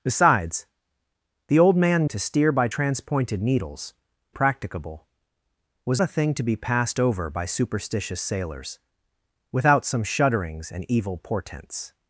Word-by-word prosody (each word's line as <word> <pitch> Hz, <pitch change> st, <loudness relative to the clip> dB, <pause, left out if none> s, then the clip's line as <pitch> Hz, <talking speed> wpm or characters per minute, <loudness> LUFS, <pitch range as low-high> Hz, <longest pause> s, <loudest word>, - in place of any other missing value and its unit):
Besides, 85 Hz, 0 st, +4 dB, 0.8 s
the 150 Hz, -, +5 dB
old 180 Hz, +2 st, +7 dB
man 175 Hz, -3 st, +4 dB
to 105 Hz, -, -7 dB
steer 150 Hz, +9 st, +2 dB
by 125 Hz, -3 st, +2 dB
transpointed 130 Hz, -3 st, -2 dB
needles, 115 Hz, -, -3 dB, 0.4 s
practicable, 90 Hz, -, -3 dB, 0.8 s
was 130 Hz, +6 st, +1 dB
a 185 Hz, -, +3 dB
thing 150 Hz, -1 st, 0 dB
to 135 Hz, -, -4 dB
be 115 Hz, -1 st, 0 dB
passed 120 Hz, +2 st, -1 dB
over 100 Hz, -11 st, 0 dB
by 85 Hz, +4 st, -5 dB
superstitious 105 Hz, -3 st, -3 dB
sailors, 80 Hz, -10 st, -6 dB, 0.7 s
without 140 Hz, +2 st, +4 dB
some 120 Hz, -4 st, 0 dB
shudderings 95 Hz, -, -1 dB
and 90 Hz, +1 st, -9 dB
evil 105 Hz, -7 st, -1 dB
portents. -, -, -8 dB
120 Hz, 130 wpm, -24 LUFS, 90-140 Hz, 0.8 s, old